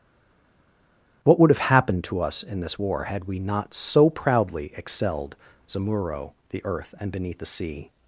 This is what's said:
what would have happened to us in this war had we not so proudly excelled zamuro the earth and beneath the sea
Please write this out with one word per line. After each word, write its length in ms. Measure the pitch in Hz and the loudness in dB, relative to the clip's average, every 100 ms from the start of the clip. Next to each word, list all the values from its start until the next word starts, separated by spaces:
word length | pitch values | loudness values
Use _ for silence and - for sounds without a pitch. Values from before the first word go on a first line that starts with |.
| _ _ _ _ _ _ _ _ _ _ _ _ | _ _ _ _ _ _ _ _ _ _ _ _
what 140 | - 139 | 4 6
would 120 | 160 | 6
have 80 | 135 | 6
happened 440 | - 131 - 92 | 6 4 4 -4
to 140 | - 95 | -4 -4
us 240 | 78 - | -4 -4
in 160 | - 98 | -8 -8
this 220 | 82 - | -8 -6
war 240 | 101 76 | -4 -4
had 220 | - 98 | -4 -8
we 140 | 90 92 | -6 -6
not 360 | 95 104 - | -4 -4 -2
so 340 | - - 151 156 | 0 4 6 6
proudly 640 | - - 123 95 85 73 | 4 0 2 0 -4 -10
excelled 600 | - - - 104 76 71 - _ _ - | -10 -2 0 0 -2 -8 -14 _ _ -8
zamuro 640 | 98 101 107 87 71 69 _ _ | -4 -2 -2 -4 -6 -10 _ _
the 160 | 98 | -8
earth 300 | 101 85 - - | -6 -6 -8 -10
and 120 | 101 | -8
beneath 300 | 92 90 85 | -6 -8 -6
the 60 | |
sea 460 | - - 85 73 - _ | -4 -4 -4 -10 -14 _